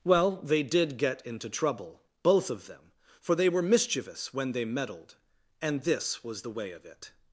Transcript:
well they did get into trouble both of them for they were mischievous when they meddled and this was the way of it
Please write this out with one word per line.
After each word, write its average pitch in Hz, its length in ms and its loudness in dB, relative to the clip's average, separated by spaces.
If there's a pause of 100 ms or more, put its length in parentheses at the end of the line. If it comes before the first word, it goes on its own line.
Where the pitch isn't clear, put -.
well 180 340 4
they 151 260 0
did 147 340 0
get 131 280 -2
into 117 240 -8
trouble 104 520 -4 (220)
both 180 260 4
of 104 180 -6
them 71 240 -20 (280)
for - 160 2
they 180 140 4
were 175 120 2
mischievous 143 720 0
when 131 180 -2
they 120 140 -2
meddled 113 500 -6 (460)
and 147 220 -2
this - 400 -2
was 110 200 -8
the 120 80 -10
way 107 220 -6
of 85 140 -16
it - 260 -20 (220)